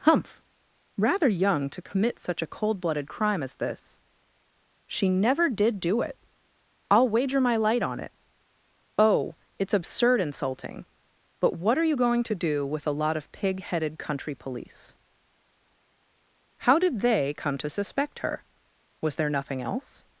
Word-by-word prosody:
"Humph! 320 - +4 0.6
Rather 330 -9 +4
young 185 -8 +2
to 140 - -10
commit 200 +6 -1
such 175 -2 -4
a 165 - -3
cold 215 0 -2
blooded 155 -5 -1
crime 210 -5 0
as 130 - -9
this." - - -6 0.9
"She 195 - 0
never 235 - +4
did 215 -4 +1
do 190 +7 +1
it - - -5 0.7
I'll 225 +6 +7
wager 255 +4 +2
my 245 -3 +3
light 220 +2 +2
on - - -3
it! - - -9 0.9
Oh, 215 -6 +4 0.2
it's 195 +1 +1
absurd 240 +6 +3
insulting! 140 -6 -4 0.5
But - - +3
what 215 +9 +1
are 330 - +3
you 315 -2 +3
going 240 -2 +3
to 225 -2 -2
do 150 -6 -1
with 150 +2 -4
a 145 -1 0
lot 155 +1 +1
of 155 -2 -6
pig 190 -2 -2
headed 160 -4 -3
country 150 0 -4
police" 130 -3 -11 1.7
"How 260 +6 +7
did 335 - +1
they 150 - +2
come 140 -2 -3
to 150 - -3
suspect 240 - -3
her? - - -4 0.6
Was 155 -2 0
there 150 -1 +1
nothing 140 -2 -3
else?" 250 - -7
195 Hz, 155 wpm, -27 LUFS, 150-240 Hz, 1.7 s, I'll